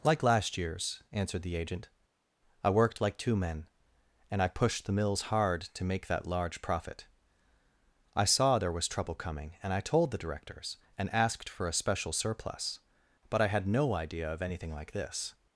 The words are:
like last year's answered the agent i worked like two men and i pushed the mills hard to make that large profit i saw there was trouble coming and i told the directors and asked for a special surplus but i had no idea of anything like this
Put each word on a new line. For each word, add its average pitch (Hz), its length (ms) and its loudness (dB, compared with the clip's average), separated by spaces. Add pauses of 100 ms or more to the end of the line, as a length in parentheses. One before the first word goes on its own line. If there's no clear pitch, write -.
like 156 200 4
last 117 340 4
year's 85 540 -4
answered 95 320 -2
the 87 120 -4
agent 82 340 -4 (720)
i 101 80 6
worked 110 300 4
like 104 180 0
two 117 160 2
men 82 340 -2 (600)
and 101 100 2
i 92 60 6
pushed - 400 0
the - 40 -2
mills 101 420 2
hard 95 420 2
to - 80 -6
make 92 240 -2
that - 180 0
large 87 380 -2
profit - 420 -4 (1080)
i 104 100 4
saw 131 320 6
there 95 140 2
was 85 160 -2
trouble 87 260 -2
coming 78 480 -8
and 98 100 -4
i 95 80 0
told 156 300 2
the 107 80 -4
directors - 600 -8 (200)
and 98 160 -2
asked 113 340 0
for - 200 -4
a 85 60 -2
special - 400 -2
surplus - 640 -4 (500)
but 110 120 2
i 107 60 4
had 98 200 0
no 123 260 2
idea 80 380 -2
of 80 100 -6
anything 87 320 -6
like 73 200 -10
this - 420 -6 (200)